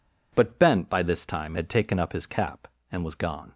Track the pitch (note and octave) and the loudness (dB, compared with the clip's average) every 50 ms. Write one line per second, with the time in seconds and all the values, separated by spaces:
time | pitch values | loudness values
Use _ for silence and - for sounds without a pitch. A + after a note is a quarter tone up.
0 | _ _ _ _ _ _ _ - A#2 - - _ F3 E3 C3 F#2+ - - - F#2 | _ _ _ _ _ _ _ 2 2 2 4 _ 6 6 6 4 0 0 -2 0
1 | F2 F2 E2+ - - - - D#2+ D#2 E2 G2 F2+ E2 - - - - - G2+ F2+ | 0 0 0 -2 -2 -6 -6 -6 -6 -6 -6 -6 -6 0 0 0 0 2 0 0
2 | E2+ - - D#2+ - _ - - G2 D2 - _ - - _ _ _ _ - F2+ | 0 -2 -4 -8 -8 _ -4 -4 -4 -4 -6 _ -20 -20 _ _ _ _ -6 -6
3 | E2+ D#2+ D#2 _ - E2 D#2 D2+ D#2 - - | -6 -6 -4 _ -4 -4 -4 -8 -12 -16 -20